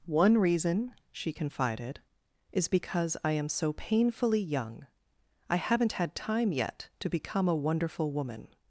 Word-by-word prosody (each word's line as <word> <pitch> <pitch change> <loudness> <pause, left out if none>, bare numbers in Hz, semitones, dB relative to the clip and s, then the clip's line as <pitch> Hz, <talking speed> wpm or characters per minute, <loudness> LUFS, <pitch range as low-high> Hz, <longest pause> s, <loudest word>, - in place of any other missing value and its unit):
"One 175 +7 +6
reason," 180 +5 +2 0.2
she 160 - -4
confided, 130 -5 -3 0.5
"is 185 -3 +2
because 175 -2 0
I 155 - +2
am 150 -1 -1
so 155 0 0
painfully 225 +3 +2
young. 135 - -4 0.6
I 175 - +3
haven't 235 +4 +2
had 170 -3 -2
time 220 -1 0
yet 125 -8 -3
to - - -3
become 185 +3 -1
a 170 - +3
wonderful 160 0 -1
woman. 130 -6 -5
170 Hz, 145 wpm, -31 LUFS, 150-200 Hz, 0.6 s, One